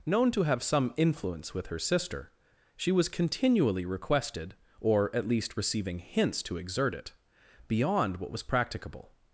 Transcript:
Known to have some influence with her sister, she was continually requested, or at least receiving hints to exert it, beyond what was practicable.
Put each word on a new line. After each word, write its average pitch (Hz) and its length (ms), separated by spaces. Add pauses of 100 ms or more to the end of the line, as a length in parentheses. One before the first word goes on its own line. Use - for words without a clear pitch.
Known 233 260
to 214 120
have 143 200
some 135 340
influence 98 560
with 92 140
her 82 120
sister, - 540 (420)
she - 160
was 180 180
continually 165 760
requested, 92 680 (240)
or 104 360
at 113 120
least 113 320
receiving 95 420
hints - 440
to 90 120
exert 95 380
it, - 180 (560)
beyond 120 480
what 90 160
was - 100
practicable. - 720 (220)